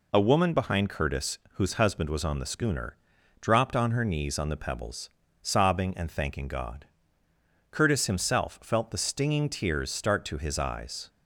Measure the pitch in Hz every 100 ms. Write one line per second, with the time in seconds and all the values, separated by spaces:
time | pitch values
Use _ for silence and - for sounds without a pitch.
0 | _ 104 104 151 175 160 - 98 98 -
1 | 76 65 - - _ - 95 - 107 -
2 | 78 76 80 71 65 - 117 69 57 _
3 | _ _ _ _ - 117 131 127 117 117
4 | 113 78 71 76 76 73 - 60 57 -
5 | - _ _ _ - 113 95 92 92 90
6 | 82 - 71 69 67 67 60 65 - _
7 | _ _ _ _ _ _ _ - 156 135
8 | - 95 - 123 - - - 113 113 95
9 | - - 143 151 147 - 98 76 65 -
10 | 110 101 - 71 76 71 67 57 58 -
11 | - _